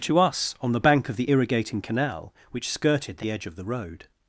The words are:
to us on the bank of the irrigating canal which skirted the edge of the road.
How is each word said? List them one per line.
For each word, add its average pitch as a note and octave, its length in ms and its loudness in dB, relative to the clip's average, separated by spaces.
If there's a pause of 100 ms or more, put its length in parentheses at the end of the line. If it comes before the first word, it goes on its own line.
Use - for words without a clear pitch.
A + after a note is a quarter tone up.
to D#3 180 2
us - 420 0
on B2 100 0
the A#2 80 0
bank D3 300 4
of A2 60 -6
the B2 160 0
irrigating A#2 520 2
canal A2+ 520 -4 (180)
which - 180 -6
skirted D3 480 0
the A2 140 -4
edge G#2+ 140 -6
of E2 100 -10
the F#2 80 -12
road. F#2+ 420 -8 (220)